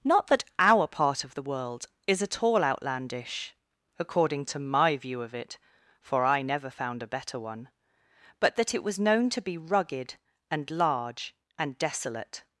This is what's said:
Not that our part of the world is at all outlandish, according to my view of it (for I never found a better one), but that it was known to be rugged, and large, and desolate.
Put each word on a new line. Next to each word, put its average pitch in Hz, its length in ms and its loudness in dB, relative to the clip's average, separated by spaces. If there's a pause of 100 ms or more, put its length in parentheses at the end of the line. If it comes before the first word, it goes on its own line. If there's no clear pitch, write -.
Not 330 240 4
that - 180 4 (120)
our 190 300 6
part 143 360 2
of 135 120 -14
the 139 80 -6
world 127 420 -6 (220)
is 190 160 2
at - 180 -6
all 226 220 4
outlandish, 131 920 -4 (440)
according 147 460 0
to - 140 -6
my 143 380 2
view 127 240 -8
of 117 140 -10
it - 240 -10 (400)
(for 127 260 2
I 139 160 4
never 135 300 -4
found 120 320 -6
a 110 100 -8
better 131 260 -6
one), 110 300 -10 (720)
but - 160 2
that - 180 0
it - 100 -4
was 202 140 -4
known 214 320 4
to 233 140 -4
be 170 160 -6
rugged, 160 560 -2 (340)
and 147 220 -2
large, 135 640 0 (200)
and 143 220 -4
desolate. - 680 -6 (160)